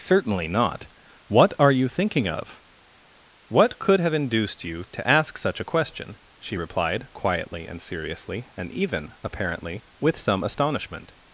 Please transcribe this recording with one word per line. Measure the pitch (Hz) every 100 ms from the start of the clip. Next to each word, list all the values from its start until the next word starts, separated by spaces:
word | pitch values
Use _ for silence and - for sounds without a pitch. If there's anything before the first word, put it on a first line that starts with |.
"Certainly | - 190 120 95 80
not; | 104 107 - - - - - -
what | 104 190 -
are | 143
you | 131 127
thinking | - 208 151 95
of? | 80 - - - - _ - - - - _ _
What | 120 226 -
could | - 196
have | 170
induced | 151 139 113 104 -
you | 87 82 87
to | - -
ask | 151 151
such | - 101 -
a |
question?" | - 165 151 - - 107 _ -
she | -
replied, | 92 80 - 82 95 -
quietly | - 98 87 - 85
and | 82 85
seriously, | - 85 78 80 - 92 127 -
and | 90
even, | - 190 92 76 -
apparently, | - - 92 85 82 98 - -
with | 147 -
some | - 98
astonishment. | 101 - 143 143 - 85 87 - _